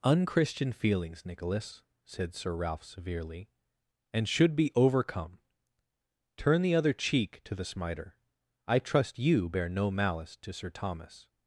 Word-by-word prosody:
"Unchristian 155 -2 +3
feelings, 90 -7 -1
Nicholas," 90 +4 -6 0.2
said 90 -2 -6
Sir 90 -1 -5
Ralph, 85 -1 -4
severely, 85 0 -9 0.6
"and 110 0 0
should 160 +8 +5
be 155 -2 +2
overcome. 120 -9 +2 1.0
Turn 155 +4 +4
the 180 -2 +3
other 155 -4 +4
cheek 120 - 0
to 105 - -7
the 95 -1 -6
smiter. 85 -4 -7 0.5
I - - +5
trust - - +1
you 120 - +3
bear 90 -1 -2
no 100 +3 0
malice 95 -5 -2
to - - -12
Sir - - -8
Thomas." 85 -4 -9
95 Hz, 140 wpm, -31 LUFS, 85-130 Hz, 1.0 s, should